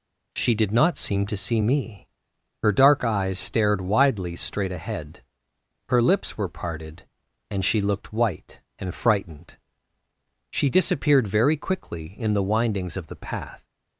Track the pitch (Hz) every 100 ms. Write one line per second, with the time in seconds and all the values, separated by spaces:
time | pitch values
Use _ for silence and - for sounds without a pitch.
0 | _ _ _ - - 110 104 110 160 151
1 | - 98 101 98 - 113 107 143 104 104
2 | _ _ _ _ _ _ 110 101 139 143
3 | 120 104 95 95 - 117 104 101 92 110
4 | 139 107 90 85 - 101 95 87 110 98
5 | 76 - _ _ _ _ _ _ _ 123
6 | 120 - - - 95 - 87 80 78 80
7 | - _ _ _ _ 101 - 110 101 98
8 | - 107 113 85 - - _ _ 92 -
9 | 120 104 82 78 82 - _ _ _ _
10 | _ _ _ _ _ - 139 185 - 143
11 | 147 143 107 107 131 156 - 190 - 85
12 | 80 98 110 104 95 107 120 98 90 95
13 | 80 87 - 113 - - _ _ _